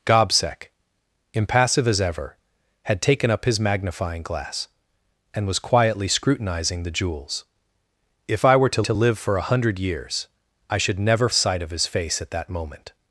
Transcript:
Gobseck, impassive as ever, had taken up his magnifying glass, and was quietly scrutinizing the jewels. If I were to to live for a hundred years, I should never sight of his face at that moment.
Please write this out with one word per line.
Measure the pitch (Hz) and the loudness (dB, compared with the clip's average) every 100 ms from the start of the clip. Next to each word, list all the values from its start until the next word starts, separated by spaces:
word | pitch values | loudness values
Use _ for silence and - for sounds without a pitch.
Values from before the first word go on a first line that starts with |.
| - | 4
Gobseck, | 113 101 - 80 - - _ _ _ _ _ _ | 4 4 0 -2 -10 -20 _ _ _ _ _ _
impassive | 113 104 123 127 - 117 | -4 2 2 4 2 2
as | 98 | 0
ever, | 90 82 69 _ _ _ _ _ | 0 -2 -10 _ _ _ _ _
had | - - | -4 0
taken | - 139 120 | 2 2 2
up | 107 | 2
his | - 107 | 0 0
magnifying | 107 101 95 - 87 85 | 0 0 -4 -4 -6 -6
glass, | 82 76 69 - - _ _ _ _ _ _ | -6 -8 -6 -10 -12 _ _ _ _ _ _
and | 107 | -4
was | 98 92 | -2 -4
quietly | - 120 113 101 98 | 2 4 4 2 -2
scrutinizing | - - 139 101 85 82 87 | 0 0 0 -2 -4 -4 -4
the | 87 | -4
jewels. | 85 92 76 69 - - _ _ _ _ _ _ _ - | -4 -4 -4 -8 -12 -12 _ _ _ _ _ _ _ -6
If | 107 | 2
I | 135 | 6
were | 131 131 | 6 4
to | - | 2
to | 104 | 0
live | 107 117 107 | 2 2 0
for | - 95 | -2 -2
a | - | 0
hundred | 123 117 92 | 0 0 -2
years, | 95 78 - - - _ _ _ _ | -4 -4 -6 -8 -10 _ _ _ _
I | 104 | -2
should | - 95 | -2 0
never | 104 113 120 | 2 4 2
sight | - 104 92 | 2 0 -2
of | 82 | -4
his | 85 - | -6 -4
face | 98 80 - | -2 -4 -6
at | 82 | -6
that | 82 80 | -8 -6
moment. | 90 82 71 - _ _ | -8 -8 -12 -20 _ _